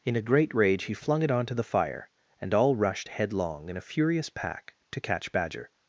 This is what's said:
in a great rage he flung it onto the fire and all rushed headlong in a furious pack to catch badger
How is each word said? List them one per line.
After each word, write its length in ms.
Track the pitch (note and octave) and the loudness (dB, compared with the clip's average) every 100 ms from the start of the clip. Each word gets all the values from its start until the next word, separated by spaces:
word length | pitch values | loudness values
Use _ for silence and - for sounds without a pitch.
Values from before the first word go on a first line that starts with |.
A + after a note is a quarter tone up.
in 120 | - | 0
a 60 | A#2 | -2
great 320 | A2 C#3 D#3 | 4 4 4
rage 320 | A#2 G2+ F#2+ | 4 4 4
he 80 | - | -2
flung 280 | G#2+ - D3+ | -6 0 0
it 100 | D#3 | 2
onto 220 | B2 A#2+ | 0 0
the 100 | A#2 | -4
fire 460 | - G2 D#2+ C2 - _ _ _ | 0 0 0 -4 -14 _ _ _
and 140 | G2 | 0
all 220 | G#2 C3+ | 4 4
rushed 340 | A#2+ G2+ F#2+ - | 4 2 0 -10
headlong 600 | - G#2 G2 E2+ D2+ D#2+ | -4 -2 0 -2 -4 -8
in 80 | F2+ | -10
a 60 | |
furious 480 | - - D#3 E3 D3+ | -6 -2 0 0 -4
pack 440 | - F2+ - - _ _ | -6 -8 -8 -14 _ _
to 80 | - | -10
catch 320 | - F2 - | -2 -4 -2
badger 380 | F#2+ E2 - - _ | -4 -2 -8 -14 _